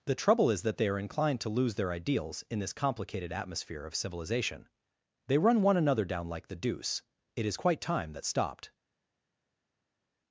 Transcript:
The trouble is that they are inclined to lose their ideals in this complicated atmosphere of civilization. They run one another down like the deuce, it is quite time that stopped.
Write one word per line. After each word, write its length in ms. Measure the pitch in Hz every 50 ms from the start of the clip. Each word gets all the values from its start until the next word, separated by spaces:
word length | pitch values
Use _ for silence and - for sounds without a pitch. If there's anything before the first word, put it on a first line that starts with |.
| _
The 100 | - 131
trouble 340 | - - - 226 - 190 127
is 140 | 107 92 98
that 140 | 113 104
they 100 | - 113
are 100 | 101 98
inclined 440 | 98 101 98 - - 151 151 135 120
to 80 | - 110
lose 260 | 107 120 131 120 104
their 160 | - 101 90
ideals 520 | 87 87 87 139 143 104 76 80 78 - - _
in 80 | 120
this 160 | 107 98 87 -
complicated 580 | - 143 139 127 - 98 - - 98 87 85
atmosphere 540 | 85 95 98 92 85 - - - 82 76 73
of 80 | 80 -
civilization. 720 | - - 98 87 85 82 82 113 123 - - 80 62 - _ _ _ _ _ _ _ _ _ _ _ _
They 100 | - 131
run 240 | 151 170 226 240 220
one 160 | 190 196 196
another 280 | 180 160 147 135 110 98
down 220 | 85 92 87 87
like 200 | 85 85 82 -
the 80 | - 95
deuce, 480 | 87 107 123 95 - - - - - _ _ _ _ _ _ _
it 100 | - 110
is 100 | 107
quite 280 | 95 - - 180 170 -
time 320 | - - 175 127 85 80
that 120 | 76 71 -
stopped. 460 | - - 131 104 78 62 - - - _ _ _ _ _ _ _ _ _ _ _ _ _ _ _ _ _ _ _ _ _ _ _ _ _ _ _ _ _ _ _ _